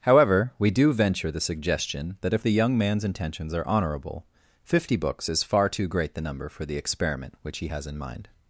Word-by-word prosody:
However, 125 -4 +6
we 105 0 +3
do 145 +8 +5
venture 95 -7 +1
the - - -6
suggestion 80 +1 -2
that 90 - -1
if 110 - +1
the 115 - +2
young 115 +3 +3
man's 105 0 +1
intentions 80 -4 -5
are 85 -1 -3
honorable, 75 -10 -2 0.4
fifty - - +1
books - - -3
is 80 -1 +3
far 100 -1 +3
too 100 -2 -3
great 80 -2 -2
the - - -7
number 70 -4 -7
for - - -10
the 75 -1 -6
experiment 70 -2 -2
which - - -8
he 85 - -6
has 75 -2 -7
in 75 0 -9
mind. 70 -4 -11
90 Hz, 210 wpm, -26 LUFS, 75-105 Hz, 0.4 s, However